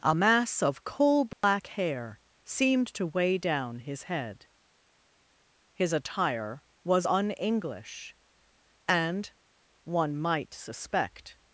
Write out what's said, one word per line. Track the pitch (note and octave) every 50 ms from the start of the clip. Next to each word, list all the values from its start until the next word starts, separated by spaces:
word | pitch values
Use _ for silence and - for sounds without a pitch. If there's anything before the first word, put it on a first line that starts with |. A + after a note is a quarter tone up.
| -
A | D3 D#3+
mass | E3 F#3+ A3 A3+ A#3 A#3+ A#3 - - -
of | C#3+ C#3 - _
coal | - - - C#4+ C#4+ C#4+ D4 C4+
black | A3+ - _ - G3+ G3 G3+ -
hair | - - G#3 F#3 E3 C#3+ B2 A#2 A2+ G#2+ - _ _ _ _ _
seemed | - - - C4+ C4 C4 B3+ B3 - -
to | - F#3+
weigh | D#3+ D3+ F3+ F3+ F3+ F#3 F#3
down | F3+ F3+ D#3 C#3 C3 A#2+ A#2 A#2+
his | A#2 C#3+ C#3 C#3 -
head. | - F3+ D3+ B2 A2 G2 - - _ _ _ _ _ _ _ _ _ _ _ _ _ _ _ _ _ _ _ _ _ _ _ _ _ _
His | - F#3 E3
attire | E3 D3+ - - - G3 F3+ D3+ B2 A2+ A2 G#2 A#2+ C#3 _ _ _ _ _
was | F3 F#3 F#3 E3+
un | F#3 F3 F#3+ G3+ G#3
English, | G3+ - - G#3+ A3+ A3 F3+ D3 A2 F#2 G#2+ - - - - - - _ _ _ _ _ _ _ _ _ _ _ _ _ _ -
and, | F#3 E3+ E3 E3 F3 G3 G#3 - _ _ _ _ _ _ _ _ _ _ _
one | E3 E3+ E3+ D#3 D3+ D3
might | D3 D#3 E3+ E3 D3+ C3 _ -
suspect | - - - A2+ - - - - F#3+ B2+ - _ - - - - _ _ _